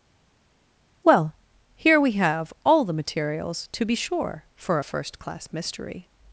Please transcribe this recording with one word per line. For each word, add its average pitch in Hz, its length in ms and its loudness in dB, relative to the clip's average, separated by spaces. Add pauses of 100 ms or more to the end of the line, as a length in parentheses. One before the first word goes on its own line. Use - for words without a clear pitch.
(1040)
Well, 185 300 6 (400)
here 311 240 4
we 277 120 4
have 160 420 0 (100)
all 294 220 6
the 170 80 -4
materials, 156 760 -6
to 226 140 -4
be 220 100 0
sure, - 480 -6 (120)
for 160 240 -2
a 143 60 -2
first - 380 -8
class - 320 -14
mystery - 560 -10 (240)